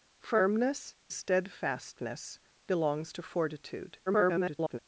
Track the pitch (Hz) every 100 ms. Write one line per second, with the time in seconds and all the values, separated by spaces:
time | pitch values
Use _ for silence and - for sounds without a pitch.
0 | _ _ - 220 190 214 254 285 - -
1 | _ - - 185 185 - 156 127 - -
2 | 117 127 - - _ _ - 175 156 151
3 | 160 - - 175 156 151 - - - -
4 | - 208 180 170 180 151 160 120